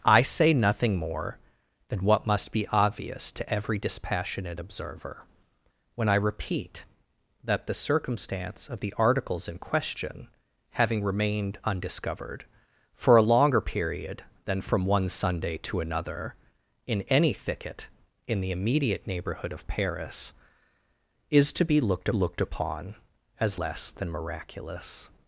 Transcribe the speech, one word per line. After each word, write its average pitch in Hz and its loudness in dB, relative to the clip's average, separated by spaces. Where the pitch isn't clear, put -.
I 110 8
say 160 6
nothing 107 2
more 82 -6
than 92 -4
what 104 4
must 104 2
be 107 0
obvious 104 0
to - -4
every 107 -2
dispassionate 90 -4
observer, - -10
when 110 0
I 101 4
repeat 104 -4
that 110 -2
the 104 -2
circumstance 104 -2
of 117 -8
the 101 -6
articles 110 0
in 85 -8
question - -4
having 110 0
remained 101 -2
undiscovered, - -4
for 123 8
a 110 10
longer 120 4
period 82 -6
than 95 -2
from 92 0
one 98 2
Sunday 85 2
to - -2
another, 82 -6
in 104 -2
any 147 2
thicket - -8
in 104 -2
the 95 -2
immediate 107 0
neighborhood 87 -6
of - -12
Paris, 85 -4
is 143 8
to 175 4
be 151 2
looked 101 0
looked 95 0
upon 82 -4
as 110 2
less 80 -4
than 87 -6
miraculous. 80 -10